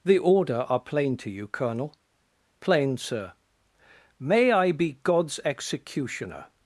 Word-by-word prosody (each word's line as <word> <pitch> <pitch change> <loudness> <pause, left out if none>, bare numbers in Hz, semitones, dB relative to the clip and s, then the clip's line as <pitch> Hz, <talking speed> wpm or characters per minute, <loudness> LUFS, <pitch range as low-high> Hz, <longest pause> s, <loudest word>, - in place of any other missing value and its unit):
"The 190 +1 +6
order 180 -9 +3
are 125 -1 +2
plain 140 -3 -1
to - - -10
you, 100 +1 -10
Colonel?" 125 +6 -4 0.6
"Plain, 135 -3 +2
sir. - - -7 0.9
May 225 - +5
I 185 -4 +5
be 165 -5 -2
God's 170 -4 +1
executioner! - - -6
150 Hz, 125 wpm, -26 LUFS, 125-180 Hz, 0.9 s, The